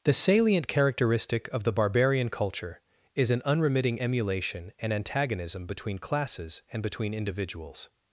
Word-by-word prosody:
The 145 - +5
salient 195 - +6
characteristic 120 -5 +2
of 130 -4 -4
the 115 - +1
barbarian 120 +5 +2
culture 100 -3 -5 0.3
is 130 -3 +3
an 120 0 +1
unremitting 135 -5 +1
emulation 100 -7 -2
and 110 -1 -3
antagonism 105 -6 -2
between 100 0 -6
classes 115 - -1
and 110 -1 -6
between 105 +1 -4
individuals. 100 -6 -6
115 Hz, 135 wpm, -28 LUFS, 100-135 Hz, 0.3 s, salient